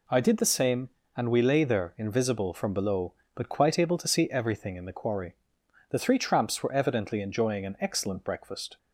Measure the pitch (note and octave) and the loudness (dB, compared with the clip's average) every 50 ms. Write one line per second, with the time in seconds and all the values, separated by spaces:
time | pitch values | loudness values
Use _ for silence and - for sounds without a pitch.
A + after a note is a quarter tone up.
0 | _ _ - B2+ B2+ A3 A#3 A3 A#3 - - - C3+ B2+ B2 B2 C3 B2+ _ _ | _ _ 0 2 4 4 2 4 2 0 2 2 2 2 2 0 -4 -8 _ _
1 | _ _ _ - B2 A#2 A#2 A#2+ A#2+ B2+ C#3+ D#3 D#3+ B2+ A#2 G2 F2 E2+ _ - | _ _ _ -2 0 4 4 6 6 6 4 4 4 4 2 0 0 -2 _ -6
2 | A2 G#2+ G2 B2+ B2+ C3 A#2+ G#2+ G2 F2+ E2+ - - G#2+ F#2+ G2+ F#2+ G#2 G2+ F#2 | -6 0 0 0 0 0 0 -2 -2 -4 -4 -4 -4 -2 -2 0 0 0 0 0
3 | F2+ F2 _ _ _ _ _ - B2 - - - C#3+ D#3+ D#3+ - E3+ D#3+ F3 E3+ | -2 -4 _ _ _ _ _ -8 -8 -8 2 2 2 4 4 2 0 0 0 -2
4 | - - - - D#3+ - - C3 A2+ A#2 G#2+ - - G#2 F#2 F2+ F2+ F#2 - - | -2 -2 0 0 0 0 0 -2 0 0 -2 -2 -6 -10 -8 -8 -10 -12 -12 -6
5 | - A#2 G#2+ G2 F2+ E2+ - _ _ _ _ _ _ _ _ _ _ _ - C3 | -4 -4 -2 -2 -4 -8 -12 _ _ _ _ _ _ _ _ _ _ _ -4 -2
6 | - - C4 C4 - - F#3+ D3+ A#2 G2+ - - - - C3 C#3 C3+ C#3+ B2 A2+ | 2 2 2 2 2 2 2 2 2 0 -4 -4 -4 -2 0 0 0 0 0 -2
7 | G2+ - A2+ G#2 G2 G2 F#2 A#2 A2+ A2 G#2 G2+ F#2+ G2 G2 - G3 G3 - - | -4 -2 -4 -4 -4 -4 0 0 0 0 0 -2 -6 -8 -6 -6 -6 -4 -4 -4
8 | - G2+ - F#3 _ - F#2 - - - G3 - - - - _ _ _ | -4 -4 -6 -4 _ -6 -6 -6 -8 -12 -12 -10 -10 -14 -14 _ _ _